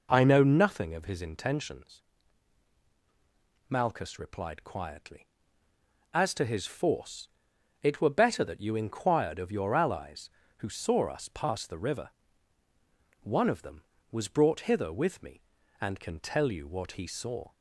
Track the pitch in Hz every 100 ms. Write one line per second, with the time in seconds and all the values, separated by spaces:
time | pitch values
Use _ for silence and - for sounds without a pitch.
0 | - 127 131 139 139 147 202 - 85 82
1 | 92 90 85 78 127 147 - 65 65 -
2 | _ _ _ _ _ _ _ _ _ _
3 | _ _ _ _ _ _ _ 131 120 -
4 | 95 - 80 - 82 78 - 101 82 76
5 | - - _ _ _ _ _ _ _ _
6 | _ 160 185 - 123 110 - - 175 -
7 | - - - _ _ _ _ _ 143 147
8 | 156 139 233 - 101 78 104 110 107 -
9 | 190 160 92 80 92 104 98 139 160 87
10 | 71 76 - _ _ _ 107 - - 233
11 | 92 65 - - 151 110 - 82 117 123
12 | 71 _ _ _ _ _ _ _ _ _
13 | _ _ 104 135 233 127 71 73 _ _
14 | _ 113 104 - 151 - - 226 87 87
15 | 175 - - - _ _ _ _ 101 98
16 | - 80 - 151 143 90 71 92 90 -
17 | 87 - 117 123 - _